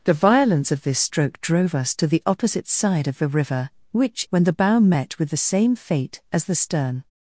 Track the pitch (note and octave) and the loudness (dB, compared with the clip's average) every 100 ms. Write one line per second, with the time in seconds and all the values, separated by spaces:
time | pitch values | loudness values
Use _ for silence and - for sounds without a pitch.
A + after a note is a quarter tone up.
0 | - D3+ G3 B3+ C4+ D#3 C#3 C#3+ C#3+ C3 | 2 4 4 4 4 0 0 -4 -2 -4
1 | - - C#3+ - - E3+ F#3 C#3+ B2+ - | -2 -2 -2 -4 -2 0 0 -2 -4 -2
2 | D#3 D#3+ - F#3+ A3+ - - - G#3 E3+ | 0 0 0 0 -2 -4 -6 -2 0 0
3 | C#3+ C3+ D3 D3+ C#3+ C3 C3+ _ - A3 | -2 -2 -2 -2 -2 -4 -6 _ -6 -2
4 | C4 - - F3+ F3 D#3+ G3 A#3 G3+ D3+ | -2 -4 -2 2 2 2 2 4 4 2
5 | - - D#3 D3+ - F#3+ A#3 A#3+ - D#3 | -2 -6 -4 -2 -2 0 0 0 -2 -4
6 | C3+ - _ E3+ - F3 - D#3+ C3 B2+ | -4 -10 _ -6 -2 -4 -2 -2 -2 -6
7 | - _ | -12 _